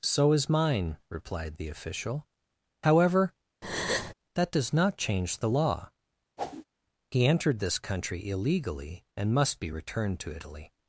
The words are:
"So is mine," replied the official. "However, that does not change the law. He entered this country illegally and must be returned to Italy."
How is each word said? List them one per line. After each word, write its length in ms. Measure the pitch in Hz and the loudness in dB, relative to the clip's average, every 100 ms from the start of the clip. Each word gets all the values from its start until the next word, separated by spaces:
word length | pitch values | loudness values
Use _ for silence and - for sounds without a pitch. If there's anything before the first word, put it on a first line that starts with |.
"So 280 | - - 147 | 0 4 6
is 160 | 151 139 | 4 4
mine," 480 | 156 160 117 85 71 _ | 2 4 2 0 -4 _
replied 480 | 82 - 85 80 76 | -10 -6 -6 -6 -6
the 100 | 78 | -8
official. 600 | 73 - - - 143 - _ _ _ _ _ | -8 -8 -6 -6 -6 -8 _ _ _ _ _
"However, 540 | 151 160 175 185 190 _ _ _ - - - - - - _ - | 4 6 6 4 2 _ _ _ -8 -6 -2 -4 -4 -14 _ -2
that 160 | 180 | 0
does 200 | 156 127 | 0 2
not 260 | 147 175 - | 2 2 0
change 420 | - 95 90 - | -2 0 0 0
the 100 | 113 | 2
law. 440 | 131 156 85 - _ _ _ _ - - - - _ _ _ _ | 2 2 0 -6 _ _ _ _ -10 -8 -8 -16 _ _ _ _
He 140 | 127 123 | 2 4
entered 340 | 165 160 113 | 4 2 0
this 180 | 92 - | -2 -4
country 500 | - 95 - 87 101 | -4 -6 -4 -6 -4
illegally 760 | 95 113 180 127 73 71 85 _ - | -2 0 -2 -2 -8 -10 -12 _ -4
and 180 | 104 | 0
must 260 | 127 143 - | 2 0 -2
be 100 | 80 | -6
returned 500 | 80 - - 104 90 | -6 -6 -4 -2 -4
to 140 | - | -6
Italy." 380 | 76 73 78 76 _ | -10 -12 -14 -16 _